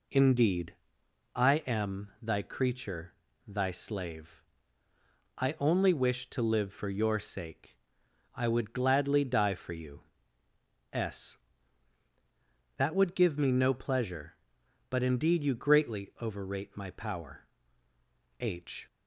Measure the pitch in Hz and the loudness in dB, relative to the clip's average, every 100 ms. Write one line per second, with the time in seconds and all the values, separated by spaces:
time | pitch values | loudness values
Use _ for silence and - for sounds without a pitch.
0 | _ 139 135 123 110 87 85 - _ _ | _ 4 4 6 4 2 -4 -12 _ _
1 | _ _ _ - 127 151 135 110 101 98 | _ _ _ 0 2 2 0 -2 -2 -6
2 | 104 _ 110 104 107 - 131 123 - 85 | -10 _ -4 -2 -4 -2 -2 -2 -8 -8
3 | 82 _ _ _ - 101 95 90 - 101 | -10 _ _ _ -8 -2 -2 -4 -6 -4
4 | 90 80 78 - _ _ _ _ _ _ | -6 -8 -16 -20 _ _ _ _ _ _
5 | _ _ _ - - 156 143 185 190 156 | _ _ _ -4 -4 0 0 4 2 4
6 | 127 123 - - 113 110 98 - 101 98 | 0 0 -6 -2 2 2 0 -4 -6 0
7 | 110 107 - - 82 78 - _ _ _ | 0 0 -4 -8 -10 -12 -20 _ _ _
8 | _ _ _ - 120 117 110 - 127 139 | _ _ _ -4 0 0 -2 -2 2 2
9 | 139 143 139 120 104 92 - 82 76 71 | 2 0 2 2 2 0 -6 -8 -8 -12
10 | _ _ _ _ _ _ _ _ _ 127 | _ _ _ _ _ _ _ _ _ -4
11 | 95 - - - _ _ _ _ _ _ | -4 -6 -12 -14 _ _ _ _ _ _
12 | _ _ _ _ _ _ _ - 139 175 | _ _ _ _ _ _ _ -2 0 2
13 | 190 - 175 143 135 127 131 127 - 131 | 0 4 2 4 2 4 2 0 -2 -2
14 | 101 85 76 _ _ _ _ _ _ 127 | -2 -6 -12 _ _ _ _ _ _ 0
15 | 127 127 156 170 143 123 - 151 151 104 | 0 2 2 2 0 0 4 4 4 -6
16 | 98 - 113 101 95 98 98 - 98 - | -6 -6 -6 -4 -4 -4 -6 -8 -10 -6
17 | 110 90 78 76 _ _ _ _ _ _ | -6 -6 -8 -16 _ _ _ _ _ _
18 | _ _ _ _ 117 87 - - - _ | _ _ _ _ -4 -4 -8 -14 -14 _